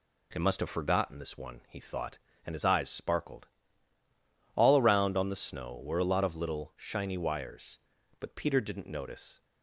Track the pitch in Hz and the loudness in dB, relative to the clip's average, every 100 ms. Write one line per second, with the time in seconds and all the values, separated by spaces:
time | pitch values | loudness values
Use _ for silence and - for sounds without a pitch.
0 | _ _ _ 82 90 - 87 85 76 90 | _ _ _ 0 0 2 -2 -2 2 2
1 | - 71 69 - 64 60 _ 69 - 64 | 2 -6 -12 -10 -10 -12 _ -16 -6 -6
2 | 60 - _ _ - 80 98 90 71 - | -6 -10 _ _ -8 0 2 2 0 -4
3 | - 85 - 58 - _ _ _ _ _ | 0 0 -2 -16 -18 _ _ _ _ _
4 | _ _ _ _ _ - 120 143 117 101 | _ _ _ _ _ 6 6 8 6 6
5 | 98 95 98 98 - 69 62 62 69 82 | 4 2 0 -2 -6 -8 -8 -8 -2 0
6 | 90 92 95 80 82 78 76 _ - 107 | 2 2 2 0 -2 -2 -6 _ -6 -4
7 | 98 92 82 76 64 58 - - _ _ | -2 -2 -2 -2 -6 -12 -12 -14 _ _
8 | _ _ - - 151 135 107 95 - 76 | _ _ -10 -4 0 0 0 -8 -6 -8
9 | 64 60 - - _ _ | -6 -10 -12 -14 _ _